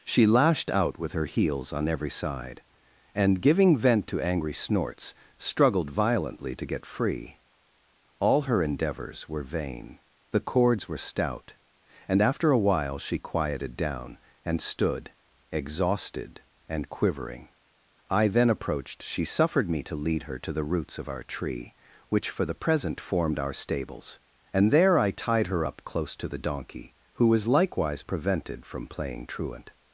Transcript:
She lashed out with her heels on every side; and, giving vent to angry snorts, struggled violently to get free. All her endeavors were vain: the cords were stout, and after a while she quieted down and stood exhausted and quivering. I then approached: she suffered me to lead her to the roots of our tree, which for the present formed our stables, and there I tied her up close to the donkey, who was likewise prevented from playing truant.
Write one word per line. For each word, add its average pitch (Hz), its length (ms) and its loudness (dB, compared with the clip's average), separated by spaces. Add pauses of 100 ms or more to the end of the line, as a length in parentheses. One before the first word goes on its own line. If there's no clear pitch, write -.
She - 220 6
lashed 127 460 4
out 85 260 2
with 80 160 -4
her 78 120 0
heels 71 460 0
on 76 160 0
every 76 220 -2
side; 64 540 -6 (500)
and, 98 280 4
giving 170 360 6
vent 113 300 2
to 87 120 -2
angry 78 340 0
snorts, - 600 -2 (240)
struggled 98 540 2
violently 76 640 -2
to 80 100 -8
get 73 200 -6
free. 67 540 -6 (800)
All 123 240 4
her 117 200 2
endeavors 71 640 -4
were 76 140 -4
vain: 67 560 -6 (320)
the 107 80 2
cords 120 500 2
were 78 80 -4
stout, - 560 -4 (540)
and 98 140 4
after 139 300 2
a 131 60 4
while 82 400 2
she - 220 -4
quieted 69 580 -4
down 69 400 -4 (260)
and 82 160 0
stood 69 520 -2 (400)
exhausted 76 920 -4 (260)
and 76 220 -4
quivering. 64 600 -2 (600)
I 107 180 4
then 117 220 4
approached: - 540 -2
she - 200 -4
suffered 143 460 0
me 78 140 0
to - 120 -6
lead 78 280 0
her 65 160 -8
to - 120 -6
the 76 120 -2
roots 78 340 -2
of 69 120 -8
our 65 140 -8
tree, 62 520 -6 (340)
which 107 200 0
for - 140 -4
the 82 120 -2
present 143 440 -2
formed 80 400 0
our 69 140 -2
stables, - 680 -6 (320)
and 101 200 4
there 175 260 6
I 107 140 4
tied 113 360 0
her 87 160 0
up - 220 -4
close - 320 -4
to 85 140 -6
the 71 100 -6
donkey, 71 560 -6 (200)
who 120 120 4
was 113 220 4
likewise 92 520 2
prevented 78 640 -2
from - 220 -8
playing 64 400 -6
truant. 60 440 -8 (220)